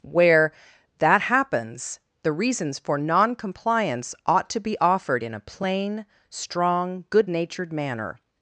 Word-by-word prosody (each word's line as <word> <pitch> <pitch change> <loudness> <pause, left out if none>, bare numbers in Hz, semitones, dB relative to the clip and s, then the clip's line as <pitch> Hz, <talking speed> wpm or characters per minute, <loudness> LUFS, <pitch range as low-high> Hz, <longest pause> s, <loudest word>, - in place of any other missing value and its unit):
Where 160 -2 +5 0.5
that 190 +6 +6
happens, 125 - -1 0.2
the 160 - +1
reasons 185 - -2
for 150 -3 -2
non 180 +11 +3
compliance 205 - -2
ought 190 - +2
to 230 - -2
be 215 0 -5
offered 170 -8 +2
in 115 -1 -8
a 105 - -10
plain, 195 - -5 0.2
strong, 175 0 -2
good 215 -2 +4
natured 170 0 -5
manner. 130 -9 -6
175 Hz, 135 wpm, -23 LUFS, 150-205 Hz, 0.5 s, that